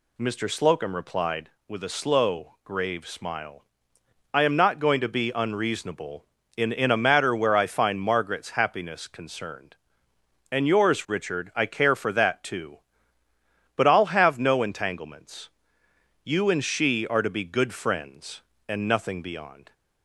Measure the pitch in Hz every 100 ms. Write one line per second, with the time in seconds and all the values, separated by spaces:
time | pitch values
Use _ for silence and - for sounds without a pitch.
0 | _ - 123 117 107 - 151 170 104 90
1 | 80 92 85 80 78 _ _ 104 92 -
2 | 143 143 113 85 76 _ - 98 92 87
3 | - - 87 80 76 71 _ _ _ _
4 | _ _ _ 143 151 147 180 151 147 139
5 | 120 123 117 117 113 104 113 113 95 78
6 | 73 73 _ _ _ - 113 117 131 113
7 | 123 143 135 117 110 104 101 - 107 98
8 | 101 117 98 92 - - 113 98 85 80
9 | - - 80 - 87 69 67 _ _ _
10 | _ _ _ _ _ 135 139 196 196 147
11 | - 104 - 90 90 - 110 - 143 131
12 | 113 101 101 - - 95 76 71 _ _
13 | _ _ _ _ _ _ _ - 135 175
14 | 196 190 175 131 131 131 110 95 98 90
15 | 78 76 - - - _ _ _ _ _
16 | _ _ - 165 202 170 - - 151 113
17 | 110 113 107 98 90 123 127 - 117 90
18 | 71 67 - - _ _ - 104 104 113
19 | - 92 87 82 73 69 71 _ _ _